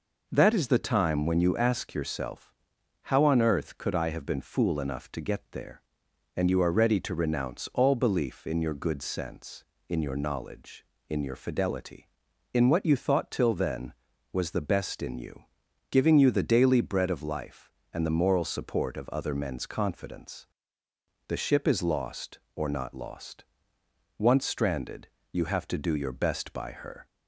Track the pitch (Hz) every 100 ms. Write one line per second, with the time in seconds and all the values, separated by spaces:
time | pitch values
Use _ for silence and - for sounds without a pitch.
0 | _ _ _ 131 190 220 135 120 - 110
1 | 82 76 76 82 87 - 123 123 - 76
2 | 69 - 60 53 _ _ _ _ _ _
3 | - 135 151 131 117 87 - - 107 85
4 | 82 80 69 71 - - 107 73 69 62
5 | - - 76 101 _ 65 52 - _ _
6 | _ _ _ - 90 92 87 90 113 101
7 | - 82 80 76 67 60 - - 131 131
8 | 120 92 67 - 76 82 80 73 80 76
9 | - - 64 50 - - _ _ _ 85
10 | 73 69 73 67 52 57 - - _ _
11 | _ 76 69 67 - 78 92 67 - 58
12 | _ _ _ _ _ 123 123 170 160 135
13 | - 143 - - 120 90 87 60 64 -
14 | _ _ _ 92 85 90 73 98 98 -
15 | 67 62 52 - _ _ _ _ _ 131
16 | 143 151 135 101 80 117 131 127 85 95
17 | 90 80 76 73 53 - _ _ _ 87
18 | 82 80 92 92 82 - 71 87 67 71
19 | 69 76 76 71 71 64 - - 101 -
20 | 65 52 - - - _ _ _ _ _
21 | _ _ - 82 - 143 151 107 87 76
22 | 62 - - - _ - 76 71 62 65
23 | 57 - - - _ _ _ _ _ _
24 | _ - 107 135 - - 104 78 64 53
25 | - _ _ 87 82 95 - 85 82 76
26 | 67 64 85 - - 62 57 - - -
27 | - _